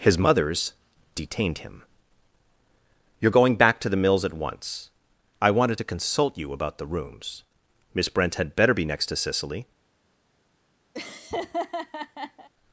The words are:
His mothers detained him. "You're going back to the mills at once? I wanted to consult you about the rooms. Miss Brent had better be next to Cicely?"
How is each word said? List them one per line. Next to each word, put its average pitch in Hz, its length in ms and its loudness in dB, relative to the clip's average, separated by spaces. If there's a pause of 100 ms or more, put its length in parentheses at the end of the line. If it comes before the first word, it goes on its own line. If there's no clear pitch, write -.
His 95 160 6
mothers 87 560 2 (400)
detained 101 460 -4
him. - 240 -18 (1400)
"You're 110 100 4
going 123 300 6
back 113 240 4
to 117 80 -4
the 98 80 0
mills 95 260 4
at 87 100 -4
once? - 580 -10 (500)
I 104 100 4
wanted 117 280 2
to 110 80 -6
consult - 520 -2
you 71 160 -8
about 73 260 -6
the 78 60 -8
rooms. 71 600 -8 (500)
Miss 92 140 0
Brent 90 260 0
had 82 220 -4
better 117 180 4
be 92 100 0
next 76 220 -4
to 80 100 -6
Cicely?" 76 520 -6 (3000)